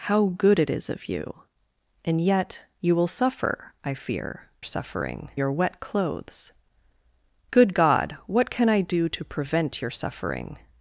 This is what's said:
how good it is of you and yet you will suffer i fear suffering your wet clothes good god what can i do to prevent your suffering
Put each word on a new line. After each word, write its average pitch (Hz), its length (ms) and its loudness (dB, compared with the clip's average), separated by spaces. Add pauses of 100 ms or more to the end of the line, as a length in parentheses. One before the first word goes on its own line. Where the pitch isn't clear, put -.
how 202 300 2
good 196 220 6
it 160 140 2
is - 180 -4
of - 180 -8
you - 360 -8 (600)
and 165 160 0
yet 190 460 0 (140)
you 175 160 4
will 170 100 4
suffer - 800 -2
i 139 100 -4
fear - 560 -6 (140)
suffering - 680 -6
your 139 180 -2
wet 175 280 -2
clothes - 720 -4 (1000)
good 233 220 6
god 151 420 4 (100)
what 240 240 0
can 233 180 2
i 214 140 4
do 170 260 0
to - 160 -6
prevent 151 560 -2
your 117 120 -6
suffering 62 680 -6 (220)